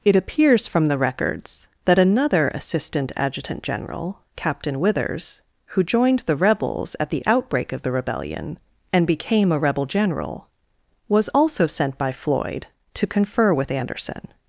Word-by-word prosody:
It 200 -1 +5
appears 250 +4 +4
from 160 -2 +2
the 145 -1 +1
records 130 -1 -2 0.2
that 180 0 +6
another 185 - +4
assistant 150 -4 -3
adjutant 140 -1 -4
general, 175 +4 -6 0.2
Captain 145 -3 -3
Withers, 205 +7 -1 0.3
who 190 - +1
joined 250 +7 +3
the 160 - 0
rebels 205 +7 +1
at 150 -1 -3
the - - -3
outbreak 220 - +1
of - - -7
the 130 - -2
rebellion, 130 0 -5 0.3
and 180 -2 +4
became 185 +4 +2
a 155 - +1
rebel 140 -1 0
general, 200 +5 -2 0.6
was 210 +1 +4
also 290 - +3
sent 145 -4 0
by 135 -2 -1
Floyd 135 - -3 0.3
to - - 0
confer 205 +1 +2
with 135 -4 -1
Anderson. 130 -2 -4
170 Hz, 150 wpm, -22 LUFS, 140-210 Hz, 0.6 s, that